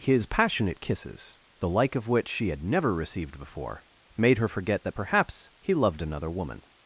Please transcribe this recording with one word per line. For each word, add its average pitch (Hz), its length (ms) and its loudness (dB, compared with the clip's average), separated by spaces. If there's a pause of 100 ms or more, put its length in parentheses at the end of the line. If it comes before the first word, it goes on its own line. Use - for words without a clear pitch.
His 127 240 4
passionate - 540 0
kisses, - 580 -8 (220)
the 90 100 -2
like 113 240 2
of 117 160 -4
which 120 180 2
she - 200 -2
had 73 160 -2
never 139 280 2
received 80 460 -4
before, 67 480 -10 (320)
made 120 220 6
her 113 80 2
forget 98 360 -2
that 92 120 -4
perhaps - 560 -2 (100)
he - 140 -2
loved 98 300 2
another 76 260 -4
woman. 82 380 -6 (180)